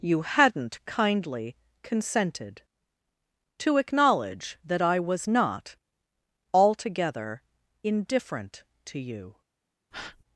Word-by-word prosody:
You 165 -2 +1
hadn't 160 - +3
kindly 160 - -2 0.3
consented 200 - -3 1.0
to 300 -2 +2
acknowledge 270 - +2
that 175 +2 -2
I 175 +1 +3
was 180 +2 -3
not 240 +3 0 0.8
altogether 175 - +1 0.4
indifferent 210 - -3 0.2
to - - -10
you. 110 -8 -12
180 Hz, 80 wpm, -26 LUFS, -, 1.0 s, hadn't